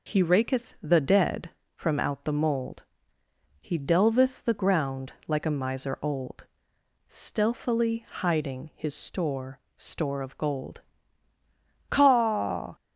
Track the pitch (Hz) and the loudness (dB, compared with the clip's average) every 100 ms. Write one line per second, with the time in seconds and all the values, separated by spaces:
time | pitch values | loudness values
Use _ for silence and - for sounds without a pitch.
0 | - 196 165 185 233 240 - - 151 170 | 0 0 4 4 4 -2 -4 -14 2 2
1 | 139 - - - - _ _ _ 165 147 | 6 4 4 -2 -8 _ _ _ -2 0
2 | 143 143 - 147 156 135 127 - _ _ | -2 -2 -2 0 0 -2 -6 -12 _ _
3 | _ _ _ _ _ _ - 165 139 165 | _ _ _ _ _ _ -6 -4 2 4
4 | 214 226 254 - - 220 190 180 139 135 | 4 4 2 0 -4 0 2 2 0 -6
5 | 131 - - 151 156 147 131 131 135 135 | -10 -14 -4 -2 0 -2 -2 -4 -6 -4
6 | 151 139 127 - - _ _ _ _ _ | -4 -4 -8 -12 -20 _ _ _ _ _
7 | _ - - - 214 240 - 233 233 226 | _ -10 -6 0 0 0 -2 0 0 -2
8 | - - 180 160 139 131 147 _ 151 - | -8 -4 0 0 -2 -8 -12 _ -4 -2
9 | - - 160 135 131 131 _ _ - - | -2 -2 -2 -2 -8 -14 _ _ -8 -2
10 | 147 139 131 - 151 135 135 - _ _ | -2 -2 -6 -4 -4 -2 -8 -14 _ _
11 | _ _ _ _ _ _ _ _ _ - | _ _ _ _ _ _ _ _ _ 4
12 | 285 247 226 214 202 180 - - _ | 6 6 2 0 -2 -4 -6 -14 _